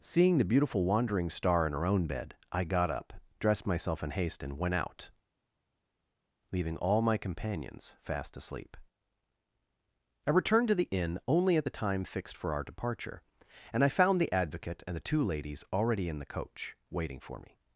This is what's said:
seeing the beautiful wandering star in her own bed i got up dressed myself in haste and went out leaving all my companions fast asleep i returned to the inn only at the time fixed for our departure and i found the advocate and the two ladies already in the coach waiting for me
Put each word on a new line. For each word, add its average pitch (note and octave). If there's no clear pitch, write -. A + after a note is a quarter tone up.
seeing F3
the A2
beautiful A#2
wandering G2
star E2+
in D2
her D2
own F#2
bed C2
i F2+
got F2+
up B1+
dressed G#2+
myself E2+
in D#2
haste E2
and C#2
went F2+
out -
leaving E2
all G2+
my A2+
companions E2+
fast -
asleep -
i D3+
returned A3
to G#3
the -
inn F2
only F3
at D#3
the -
time G2
fixed -
for D#2+
our D2
departure -
and B2
i C#3
found F#3
the E3+
advocate E2+
and F2+
the D#2+
two D3+
ladies D2+
already G2+
in D2+
the C#2+
coach -
waiting D#2
for A#1+
me -